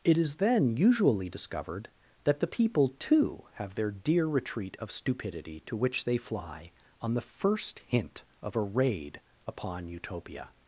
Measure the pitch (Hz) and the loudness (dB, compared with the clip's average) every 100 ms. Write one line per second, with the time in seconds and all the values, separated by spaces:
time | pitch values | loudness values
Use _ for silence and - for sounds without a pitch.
0 | - 160 156 147 208 247 131 113 208 240 | 4 4 4 2 4 4 4 6 4 6
1 | 175 104 92 98 - 87 78 90 113 _ | 4 2 -2 -4 -4 -4 -6 -8 -10 _
2 | _ _ - 143 - - 226 160 135 - | _ _ 0 0 -2 0 2 4 2 0
3 | - 311 87 - - - 101 104 107 98 | 2 4 4 -4 -16 -8 -6 -2 -4 -2
4 | 143 170 160 147 - 120 95 - 107 - | 2 2 4 0 0 -6 -6 -8 -6 -2
5 | - 131 101 82 80 78 - 110 127 - | -2 -2 -4 -8 -10 -12 -8 -2 0 0
6 | - 120 - 104 80 73 82 _ _ _ | -2 -2 -2 -8 -6 -14 -16 _ _ _
7 | 113 120 - - 202 214 - - - 120 | -2 -2 -4 -2 0 2 -2 -6 -2 -2
8 | 78 - - _ 104 117 101 107 131 95 | 0 -12 -18 _ -6 -4 -2 0 0 0
9 | 73 - _ _ - - 98 90 85 85 | -8 -14 _ _ -14 -8 -8 -6 -8 -10
10 | - 87 - 76 - _ | -8 -10 -10 -14 -14 _